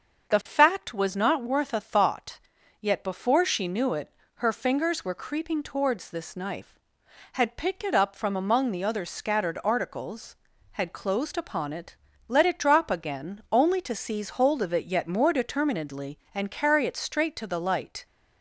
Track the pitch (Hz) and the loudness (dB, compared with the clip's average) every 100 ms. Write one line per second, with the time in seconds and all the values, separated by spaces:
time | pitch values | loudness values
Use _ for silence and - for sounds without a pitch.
0 | _ _ _ 208 - - 311 381 - 202 | _ _ _ 0 0 6 6 6 -8 -2
1 | 196 196 220 302 233 269 285 214 - 208 | -2 2 2 2 0 -2 0 -4 0 2
2 | 175 - - - _ _ _ _ 208 196 | 2 0 -12 -18 _ _ _ _ 0 0
3 | 190 180 247 302 359 - 180 190 262 151 | -2 -4 2 4 2 -2 -2 -2 0 -2
4 | - _ _ _ 233 - 254 277 330 330 | -6 _ _ _ -2 0 0 0 0 -2
5 | - - - 302 330 320 294 277 277 214 | -6 -8 -6 -6 -2 -4 -4 -2 -2 -2
6 | - 170 160 185 190 131 - _ _ _ | -6 -10 -8 -8 -8 -8 -12 _ _ _
7 | _ - - - 233 - 349 - 403 247 | _ -20 -12 -2 -2 0 -4 -4 0 2
8 | 196 - 208 196 196 240 262 180 196 220 | 2 0 -4 -2 0 2 2 -2 -2 -4
9 | 175 - - 208 180 165 202 240 185 127 | -6 -8 -2 0 0 -2 0 0 -2 -6
10 | 131 220 - - _ _ - - 175 - | -8 -10 -16 -20 _ _ -14 -6 -6 -4
11 | 202 202 302 - - 185 147 160 - - | -2 0 -2 -6 -6 -6 -4 -8 -12 -20
12 | _ _ - 262 349 339 285 302 320 180 | _ _ 2 4 4 2 4 4 4 -4
13 | 156 139 147 202 - 240 320 370 349 214 | -2 -6 -8 -12 2 4 6 2 -2 -8
14 | - 208 202 - 262 294 185 175 - 180 | -4 -6 -6 2 2 2 0 0 0 -2
15 | 151 190 302 294 240 277 302 190 151 139 | 0 2 2 2 -2 -2 -2 -2 -6 -8
16 | 139 147 _ 202 196 - 294 302 226 - | -10 -12 _ -6 -6 0 2 4 2 -4
17 | - 302 320 - 208 175 180 175 - - | -6 -2 -2 -4 -6 -4 0 -2 -4 -14
18 | - _ _ _ | -18 _ _ _